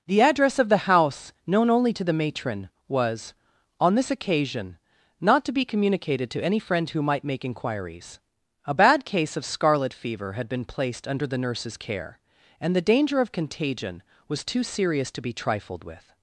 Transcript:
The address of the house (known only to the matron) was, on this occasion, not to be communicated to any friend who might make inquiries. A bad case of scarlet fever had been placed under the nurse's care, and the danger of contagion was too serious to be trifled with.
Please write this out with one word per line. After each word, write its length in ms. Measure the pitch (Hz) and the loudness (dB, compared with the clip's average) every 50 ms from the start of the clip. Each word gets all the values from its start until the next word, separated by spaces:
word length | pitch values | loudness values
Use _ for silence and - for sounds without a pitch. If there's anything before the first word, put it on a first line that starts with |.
| _ | _
The 140 | - 190 208 | 2 4 6
address 360 | 233 294 294 - 277 269 - | 6 6 6 4 2 2 4
of 120 | - 254 208 | 2 2 4
the 200 | 214 185 - 196 | 4 2 4 6
house 420 | 185 175 160 143 131 - - - _ _ _ | 6 6 6 4 0 -6 -16 -20 _ _ _
(known 240 | - 185 214 233 233 | 2 2 4 4 4
only 240 | 233 240 247 240 214 | 4 4 4 2 0
to 100 | - 190 | 0 -2
the 160 | 175 160 160 | 0 0 0
matron) 500 | 156 151 - - - 135 107 101 95 90 _ _ _ | 0 -2 -4 -4 -4 -4 -4 -4 -8 -12 _ _ _
was, 480 | _ 135 131 120 113 113 110 - - _ _ _ _ _ _ _ _ _ _ | _ 0 0 0 0 -2 -6 -10 -16 _ _ _ _ _ _ _ _ _ _
on 140 | 151 175 196 | 2 4 4
this 160 | 240 262 - | 4 2 0
occasion, 720 | 277 - - 202 175 147 147 123 - 120 98 92 87 _ _ _ _ _ _ _ _ _ | -4 -4 -2 0 0 0 0 -2 -4 -6 -6 -8 -12 _ _ _ _ _ _ _ _ _
not 240 | 156 196 247 285 - | 4 4 4 4 2
to 60 | - | 0
be 120 | 240 277 254 | -2 -2 -2
communicated 680 | - - 208 202 202 196 175 - - 139 123 131 117 | 0 0 2 2 2 2 0 0 -2 -2 -2 -2 -4
to 120 | - 147 104 | -4 -2 -2
any 140 | 170 208 | 0 0
friend 320 | 220 - - 185 170 170 - | -2 0 0 0 0 0 0
who 140 | - 156 143 | -2 0 2
might 200 | 147 147 139 - | 2 0 0 -2
make 220 | 147 135 127 - | -4 -6 -4 -4
inquiries. 720 | 127 117 - - 123 110 104 92 85 82 87 - - - _ _ _ _ _ _ _ _ _ _ | -8 -6 -4 -4 -4 -4 -4 -6 -8 -10 -14 -16 -20 -20 _ _ _ _ _ _ _ _ _ _
A 80 | - | -4
bad 320 | 139 156 196 240 294 294 - | 4 6 6 6 6 4 0
case 320 | - - 180 156 147 - | -2 0 0 0 0 -4
of 80 | 160 131 | -8 -8
scarlet 480 | - - - - 156 151 147 135 127 | -8 -4 2 4 4 4 4 0 -2
fever 420 | - - - 120 113 101 101 98 95 | -6 -6 -8 -8 -6 -6 -6 -8 -6
had 140 | 123 123 | -6 -6
been 160 | 110 131 127 117 | -4 -4 -6 -6
placed 420 | - - - 135 127 117 - - | -8 -6 -4 -4 -4 -4 -8 -8
under 220 | - 139 131 147 | -6 -4 -4 -4
the 100 | 131 131 | -4 -4
nurse's 380 | 127 127 123 117 - - 117 - | -4 -4 -4 -6 -6 -8 -12 -12
care, 460 | - - - 107 92 80 - - _ _ _ _ _ _ _ _ _ | -12 -8 -8 -6 -6 -8 -10 -16 _ _ _ _ _ _ _ _ _
and 160 | 151 165 185 | -4 0 0
the 140 | 185 165 208 | 0 2 4
danger 300 | 220 269 302 277 285 269 | 2 4 2 2 0 -2
of 120 | 247 208 | -2 -2
contagion 720 | - 185 160 143 - - 156 139 131 - - 95 87 85 _ _ _ _ _ _ | -2 -6 -6 -6 -6 -6 -4 -4 -4 -4 -6 -8 -8 -10 _ _ _ _ _ _
was 160 | 151 139 - | -8 -8 -8
too 180 | - - 247 | -6 -4 -4
serious 480 | 247 - - - 196 175 160 139 131 - | -4 -4 -4 -2 -2 0 0 -2 -4 -4
to 120 | - - | -8 -8
be 100 | 120 127 | -8 -8
trifled 500 | 113 - - 127 110 104 - - 92 85 | -10 -4 -2 -2 -2 -2 -4 -10 -14 -12
with. 300 | - 85 80 80 _ _ _ _ | -12 -16 -18 -18 _ _ _ _